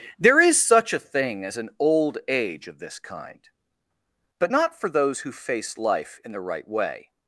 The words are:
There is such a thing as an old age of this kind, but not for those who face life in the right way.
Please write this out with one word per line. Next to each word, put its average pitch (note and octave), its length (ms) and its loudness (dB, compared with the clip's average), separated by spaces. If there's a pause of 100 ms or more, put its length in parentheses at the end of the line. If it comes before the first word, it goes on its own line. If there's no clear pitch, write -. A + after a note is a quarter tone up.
(180)
There B3 200 6
is E4+ 260 4
such A3+ 280 4
a D3+ 60 -2
thing A#2+ 460 -4
as G2 120 -8
an A2+ 120 -8 (100)
old D#3 380 2 (100)
age A2 400 -4
of D2+ 120 -18
this D#2+ 200 -14
kind, - 480 -16 (920)
but F#3 140 0
not D#4+ 280 0
for G#3 100 -4
those C#3+ 320 0
who C3 120 -8
face - 460 -8
life G2+ 460 -2
in A2+ 80 -14
the G2+ 80 -8
right E2+ 260 -8
way. F#2+ 440 -4 (160)